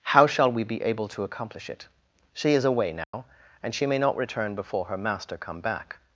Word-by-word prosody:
"'How 145 +1 +9
shall 140 -3 +4
we 115 -1 -1
be 110 +1 -5
able 110 -2 -1
to 100 - -5
accomplish 100 - -9
it? - - -11 0.5
She 150 - +3
is 135 -1 +4
away 130 -3 +3
now, 80 0 -9 0.4
and - - -4
she 145 - +1
may 140 -1 +2
not 140 0 +3
return 105 -3 -2
before 100 -1 -4
her 95 - -5
master 100 -1 -4
come 85 0 -10
back.' - - -4
115 Hz, 215 wpm, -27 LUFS, 100-135 Hz, 0.5 s, How